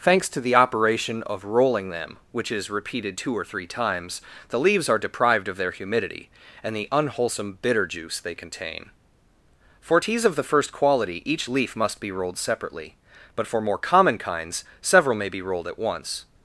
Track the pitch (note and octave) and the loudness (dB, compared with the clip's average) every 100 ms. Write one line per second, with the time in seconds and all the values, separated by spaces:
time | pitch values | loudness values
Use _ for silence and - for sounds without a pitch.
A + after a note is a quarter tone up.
0 | - F#3 - D3+ B2 A#2+ B2+ A2+ A2 A2+ | 6 4 2 -4 6 6 6 4 2 2
1 | - A2+ - G2+ G2+ A2+ C3 A2 F#2+ E2+ | -4 -6 -6 -8 0 4 4 2 -4 -8
2 | D#2 - _ A#2+ A2 A2 F#2+ G#2 - B2+ | -10 -14 _ -6 -4 -6 -4 -6 -6 -6
3 | G#2 F#2 - A2 - G2+ F2+ A#2 A2+ F2+ | -6 -6 -4 -4 -4 -8 -8 -4 -2 -2
4 | F2 - - - - A#2+ F3 G3+ C#3 A2 | -6 -12 -14 -20 -6 0 2 2 2 0
5 | G2+ - A#2+ A2+ F#2+ F#2 F#2 - F#2+ A2+ | 0 0 2 2 0 -4 -4 -4 -4 -2
6 | F#2+ - - _ - - A2 A2 - C#3+ | -4 -10 -16 _ -20 -10 -8 -6 -2 0
7 | D3+ - A#2+ - G#2 F#2+ A#2+ A2+ F2+ E2+ | 0 -2 -2 -2 -8 -4 0 0 0 -6
8 | E2 - F2+ E2 E2+ - E2 D#2+ - _ | -8 -10 -8 -12 -14 -10 -10 -10 -16 _
9 | _ _ _ _ _ _ _ _ - E3+ | _ _ _ _ _ _ _ _ 2 2
10 | - A#3 A3+ D3 C3 D3 - - C#3+ C3+ | 4 2 2 2 2 2 2 0 2 4
11 | G2+ E2+ B2+ D#3+ - C3+ A#2 A2+ G#2+ - | 0 -4 -4 -4 -2 -2 -2 -2 -2 -2
12 | G#2 F#2 F2+ F2+ - A2+ F#2 E2 D#2 _ | -8 -4 -4 -4 -4 -4 -4 -10 -14 _
13 | _ - - - G#2+ A2+ G#2+ G2 - F3+ | _ -20 -10 -6 -2 0 0 -2 4 6
14 | F#3 A2 - E2+ D#2+ - - - - F#3 | 6 2 -4 -6 -6 -10 -12 -10 6 6
15 | C#3+ A2 G2 F#2+ F#2 F2+ E2+ - G#2+ E2+ | 6 0 -2 -4 -4 -4 -4 -4 -4 -4
16 | - - - _ | -8 -12 -12 _